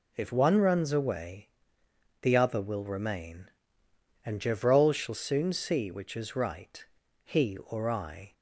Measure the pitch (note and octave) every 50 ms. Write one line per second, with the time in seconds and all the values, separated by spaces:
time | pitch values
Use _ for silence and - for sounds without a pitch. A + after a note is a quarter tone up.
0 | _ _ _ - G#2+ - A#2+ B2 C3 D#3 F#3+ G#3+ G3+ F#3 F3+ F3 D#3+ C#3 D3 D3
1 | C#3 B2+ F#2+ E2 E2+ F2 F#2 G2+ - _ _ _ _ _ _ _ _ _ _ _
2 | _ _ _ _ - B2+ B2 B2 B2+ B2 - G#2+ G2 G2+ G#2+ G2+ G2+ G2+ G2 G2
3 | G#2 A2 G2+ F2 E2 E2 E2 F2 F#2 - _ _ _ _ _ _ _ _ _ _
4 | _ _ _ _ _ A#2 G#2+ G2+ - A#2 A2+ G2 - B2 C3 C#3 D3 D#3 C#3+ -
5 | - - A2 - - - C#3 C#3+ D#3+ F#3 F3 - - - F3+ C#3+ A2 F#2 F2+ G2+
6 | G2 - - A#2 A2 - - B2+ B2 G2 D#2 E2+ G2 _ - - - _ _ _
7 | _ _ _ _ _ - - D#3+ C3+ G#2 F#2+ F#2+ - - A2+ A2 A2 A#2 A#2 G#2
8 | F2 D#2 D#2 E2+ G2 - _ _